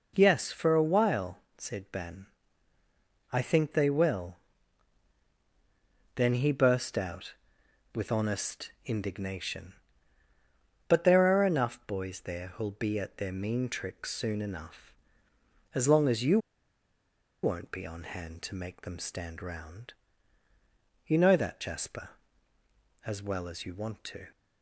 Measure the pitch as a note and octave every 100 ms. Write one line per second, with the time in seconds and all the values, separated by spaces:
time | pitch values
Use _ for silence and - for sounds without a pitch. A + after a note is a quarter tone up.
0 | _ - G3 D3 - - E3 D#3+ D#3 G3
1 | A3 A#2 F#2 F#2 _ _ - G#2+ F#2+ F#2+
2 | E2+ F2+ F#2+ _ _ _ _ _ _ _
3 | _ _ _ B2+ - D#3+ D3+ - C#3+ C#3+
4 | E3 G2 F2 - _ _ _ _ _ _
5 | _ _ _ _ _ _ _ _ _ _
6 | _ - B2 B2 D3 C#3 B2+ B2+ - -
7 | F#2 E2+ - - _ _ _ _ _ A2+
8 | G#2 A2 G#2+ G2+ - - - _ - A2
9 | G2 F2+ F#2+ F#2+ - - F2 - _ _
10 | _ _ _ _ _ _ _ _ _ E3
11 | F3+ F#3 F#3 G3 G3 D3+ A#2+ - - G2
12 | F#2+ F2+ - F2 F2+ - G#2+ G2+ A2 G#2
13 | F#2+ - F#2+ F#2 G2+ A#2+ B2+ - F#2 -
14 | - - A#2 G#2+ G#2 F2 D#2+ - - _
15 | _ _ _ _ _ _ _ C#3 B2+ D3+
16 | D3 A2 B2 G#3+ - _ _ _ _ _
17 | _ _ _ _ - F2 F#2 F#2 F2 E2
18 | E2+ F#2 E2 E2 - F#2+ F2+ - - E2+
19 | - - E2+ E2 F2+ E2 D#2+ F2+ A#2+ -
20 | _ _ _ _ _ _ _ _ _ _
21 | _ D#3 F3+ F3 G2 - - E2 - -
22 | - - _ _ _ _ _ _ _ _
23 | - G2+ G2 F#2 F2+ E2+ - F2+ A2 G#2+
24 | - - F2 _ _ _